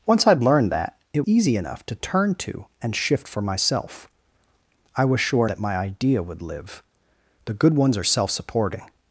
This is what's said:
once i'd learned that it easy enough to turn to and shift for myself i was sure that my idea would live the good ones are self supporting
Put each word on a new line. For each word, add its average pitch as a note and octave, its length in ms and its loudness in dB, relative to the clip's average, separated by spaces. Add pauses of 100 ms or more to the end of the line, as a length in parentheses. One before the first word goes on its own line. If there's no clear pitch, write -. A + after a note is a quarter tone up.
once G#3+ 200 4
i'd F3 160 6
learned B2 300 4
that E2 240 -4 (180)
it D3 120 0
easy G#3 320 2
enough E2 300 -6
to A2+ 100 -8
turn G3 400 -2
to G2 300 -10 (160)
and A2+ 140 -4
shift - 320 -2
for G#2 140 -6
myself - 680 -4 (880)
i C3 80 2
was C3 160 2
sure A#2 280 2
that G#2+ 140 -4
my G#2 160 -2
idea G2 460 0
would E2+ 220 -10
live D#2+ 400 -12 (640)
the A2+ 80 -4
good D#3 220 4
ones C3+ 220 4
are F#2 60 -4
self - 280 0
supporting G#2+ 520 -2 (300)